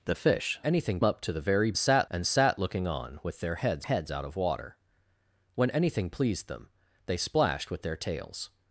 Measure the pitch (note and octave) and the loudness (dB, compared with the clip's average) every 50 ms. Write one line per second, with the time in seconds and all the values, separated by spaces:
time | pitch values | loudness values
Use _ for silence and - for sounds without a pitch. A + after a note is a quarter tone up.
0 | _ - E2+ - - D#3 - - - - - - - D3 E3+ E3+ - - G2 F2 | _ -2 -2 2 4 2 2 2 0 -4 -6 -2 0 0 0 2 0 0 0 4
1 | A2+ G#2+ F#2+ - - - E2+ D#2+ D2 G2 G2 G2+ G#2+ A2+ F#2+ - - - C3+ C3+ | 2 2 2 0 -6 -4 -4 -2 0 2 4 4 4 2 0 0 2 4 4 4
2 | - - - F2 F2 - - C3+ C3+ C3 - - G2 - - F#2+ F2+ F2+ D#2 C2+ | 4 0 -2 -2 -2 0 4 4 4 4 4 0 -2 -2 -2 -2 -2 0 -2 -4
3 | A#1+ B1 C2+ - - E2+ - - - E2 E2+ - - A#2+ E2+ C#2+ - - C3+ F#2+ | -6 -10 -14 -8 -8 -8 -6 -4 -4 -4 -4 0 0 -2 -2 -2 -2 -2 -2 -2
4 | D#2 D2 C#2+ C#2+ C#2+ C#2+ D2+ F#2+ F#2 F2 C#2+ - - - - _ _ _ _ _ | -2 -4 -6 -6 -6 -6 -4 0 0 0 0 -2 -6 -14 -16 _ _ _ _ _
5 | _ _ _ _ _ _ _ _ _ _ _ - B2 B2 - D3+ F3+ E3+ - - | _ _ _ _ _ _ _ _ _ _ _ 0 0 2 2 2 2 2 2 0
6 | F#2 E2+ - - C3+ A#2 F#2+ - - - C2+ A1+ A1+ _ _ _ _ _ _ _ | -2 -2 0 0 2 2 2 0 -4 -10 -12 -12 -12 _ _ _ _ _ _ _
7 | _ - F2+ F2 - - - D#3 C#3+ F#2 C#2+ C#2+ - - F2+ - - E2 D#2+ - | _ -4 -2 -2 -2 0 2 4 4 4 2 -2 -4 -6 -6 -4 -4 -4 -4 -4
8 | - - E2 C#2+ - - - - - - _ _ _ _ | -4 -4 -4 -4 -6 -10 -12 -14 -14 -14 _ _ _ _